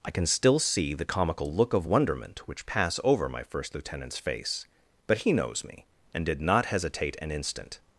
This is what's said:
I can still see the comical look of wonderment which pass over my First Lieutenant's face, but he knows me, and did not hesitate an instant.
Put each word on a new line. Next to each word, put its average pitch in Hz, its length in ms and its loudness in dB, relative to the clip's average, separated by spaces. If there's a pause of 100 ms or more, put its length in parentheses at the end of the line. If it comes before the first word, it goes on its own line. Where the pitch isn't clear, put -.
I - 80 -6
can 90 140 2
still 131 320 6
see 78 360 0
the 73 120 -4
comical 78 480 0
look 104 200 4
of 92 120 2
wonderment 82 640 0
which - 180 -10
pass 90 380 0
over 117 240 4
my 62 160 -6
First - 320 -8
Lieutenant's 69 420 -8
face, - 480 -4 (420)
but 110 120 6
he - 140 4
knows 65 300 0
me, - 220 -16 (280)
and 82 120 -4
did 80 140 0
not 92 280 4
hesitate 80 540 -2
an 78 100 -6
instant. - 480 -8 (200)